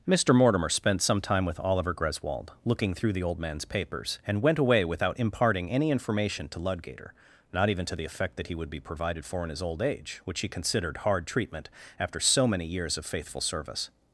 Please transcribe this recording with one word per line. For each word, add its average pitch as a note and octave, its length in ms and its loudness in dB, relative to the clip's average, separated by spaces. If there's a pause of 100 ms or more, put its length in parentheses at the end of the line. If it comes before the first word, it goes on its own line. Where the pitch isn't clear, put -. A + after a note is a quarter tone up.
Mister F3+ 260 6
Mortimer A2 360 8
spent G2 300 2
some G2+ 220 2
time F#2+ 240 2
with E2+ 140 -2
Oliver F#2 340 0
Greswold, D2+ 560 -4 (160)
looking A2+ 300 0
through A2 180 0
the F#2+ 80 0
old F2 180 0
man's D#2 260 -4
papers, E2 600 -4
and G#2 160 2
went D3+ 160 4
away B2 260 6
without E2+ 360 0
imparting G#2 500 2
any C#3+ 220 0
information G#2 580 -2
to E2+ 120 -10
Ludgater, E2+ 500 -6 (420)
not F#2 160 4
even F2+ 160 0
to F2+ 120 -6
the E2 100 -6
effect - 320 -6
that F2 100 -6
he F2+ 60 -4
would D#2+ 160 -6
be D2+ 100 -8
provided E2 460 -6
for F2+ 180 -6
in E2 60 -6
his D#2 120 -8
old E2 200 -4
age, - 420 -6
which F#2 160 -6
he G2+ 80 -4
considered F2 500 -4
hard F#2+ 280 0
treatment, F2 420 -4 (300)
after F2 200 -4
so B2+ 300 4
many F#2 160 0
years E2 320 -4
of D#2+ 80 -8
faithful - 380 -6
service. - 480 -6 (240)